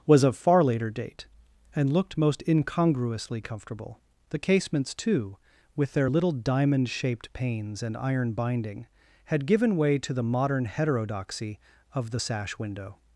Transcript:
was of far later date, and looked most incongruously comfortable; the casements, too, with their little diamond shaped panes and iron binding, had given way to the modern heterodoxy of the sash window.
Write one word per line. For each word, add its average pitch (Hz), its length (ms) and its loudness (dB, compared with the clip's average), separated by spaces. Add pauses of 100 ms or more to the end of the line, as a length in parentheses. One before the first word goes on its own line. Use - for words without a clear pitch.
was 147 180 8
of 131 140 2
far 175 260 6
later 117 260 0
date, - 360 -10 (500)
and 139 180 2
looked 185 240 0
most 151 300 2
incongruously 131 920 0
comfortable; 110 600 -12 (300)
the 151 100 -4
casements, 185 560 0
too, 117 420 -2 (380)
with 143 180 0
their 139 160 2
little 165 240 2
diamond 135 580 2
shaped - 440 -6
panes 110 500 -4
and 113 140 -6
iron 127 360 -2
binding, 117 540 -4 (380)
had 147 200 -2
given 208 320 2
way 147 220 2
to 139 140 -6
the 123 100 0
modern 127 420 0
heterodoxy 110 920 -4 (340)
of 117 180 -6
the 113 100 -4
sash 104 400 -6
window. 101 380 -8 (180)